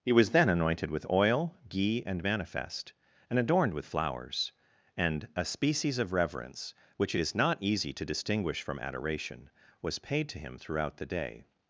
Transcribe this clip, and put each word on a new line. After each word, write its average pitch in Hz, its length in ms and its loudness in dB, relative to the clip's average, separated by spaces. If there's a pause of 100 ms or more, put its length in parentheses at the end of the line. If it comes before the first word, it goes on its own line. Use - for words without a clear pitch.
He 123 80 0
was 117 200 8
then 156 180 6
anointed 82 400 4
with 76 200 -4
oil, 117 460 4 (140)
ghee, 101 360 0
and 90 180 -4
manifest, - 720 -4 (360)
and 120 80 0
adorned 123 380 2
with 73 100 -4
flowers; 67 640 -4 (460)
and 80 380 0
"a 90 100 0
species 147 540 -2
of 98 120 -2
reverence, 73 640 -2 (220)
which - 220 0
it - 40 2
is 80 140 -2
not 143 280 2
easy 98 320 -2
to - 120 -6
distinguish 95 560 -2
from 71 180 -6
adoration," 65 680 -6 (320)
was - 160 -4
paid 147 320 -4
to 87 100 -12
him 65 200 -12
throughout 78 400 -4
the 73 80 -8
day. 65 400 -6 (240)